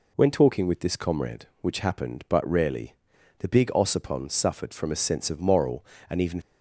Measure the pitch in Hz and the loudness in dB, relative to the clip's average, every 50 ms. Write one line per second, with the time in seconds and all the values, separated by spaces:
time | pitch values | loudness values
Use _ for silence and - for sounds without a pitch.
0 | _ _ _ - 139 143 143 - 147 135 - - 92 87 85 _ - 87 - - | _ _ _ 2 2 2 6 6 6 6 6 2 -2 -2 -2 _ -2 -4 -4 -2
1 | - 90 82 73 65 58 57 57 - _ _ _ - 90 - - - 95 85 - | -2 -2 -2 -2 -4 -6 -6 -12 -16 _ _ _ -6 -4 -4 -2 -2 -2 -2 -2
2 | - 60 60 69 - _ 92 80 - 76 85 87 82 71 65 58 57 - _ _ | -8 -8 -8 -12 -4 _ 0 0 2 2 0 2 2 0 -2 -6 -10 -12 _ _
3 | _ _ _ _ _ _ _ _ - 92 - 123 127 - - 90 101 - - 90 | _ _ _ _ _ _ _ _ -6 4 4 4 4 4 2 2 2 4 0 -2
4 | - - 73 65 67 71 - - - 95 - - - - - - - 78 76 - | -2 -4 -6 -6 -4 -4 -2 0 0 0 -2 -2 -12 -12 -8 -8 -4 -4 -2 -2
5 | - - 80 - - - 80 71 90 95 95 87 69 64 62 67 _ - - - | 0 -2 -2 -2 -2 -4 -4 -2 2 2 4 4 2 0 -6 -8 _ -18 -20 -20
6 | - - 82 87 90 85 87 87 - _ _ _ | -12 -6 -2 -2 -2 -2 -2 -8 -10 _ _ _